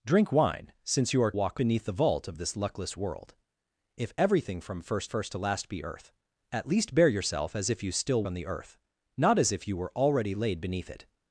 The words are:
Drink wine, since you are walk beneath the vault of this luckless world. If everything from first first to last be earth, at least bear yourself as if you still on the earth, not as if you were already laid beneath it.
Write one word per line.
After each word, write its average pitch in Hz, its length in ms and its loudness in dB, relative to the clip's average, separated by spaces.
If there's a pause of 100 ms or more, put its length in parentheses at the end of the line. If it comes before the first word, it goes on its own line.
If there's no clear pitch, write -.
Drink 185 280 4
wine, 131 420 2 (100)
since - 300 0
you 131 80 4
are 110 100 4
walk 98 280 -2
beneath 113 300 2
the 101 80 -4
vault 101 340 0
of 82 100 -10
this 85 200 -6
luckless 98 400 -4
world. 85 360 -6 (640)
If 117 220 -6
everything 165 420 2
from 87 220 -8
first - 280 -4
first - 280 -6
to 92 60 -6
last 98 300 -2
be 92 160 -6
earth, - 260 -12 (400)
at 117 160 -4
least 185 280 0
bear 165 120 8
yourself 90 480 0
as 104 140 -2
if 117 140 -2
you 95 80 -2
still 117 340 0
on 90 80 -4
the 85 120 -6
earth, - 320 -8 (400)
not 202 200 4
as 135 140 4
if 98 160 -4
you 98 80 -2
were 87 180 -4
already 123 400 2
laid 98 280 -2
beneath 90 280 -4
it. - 160 -14 (240)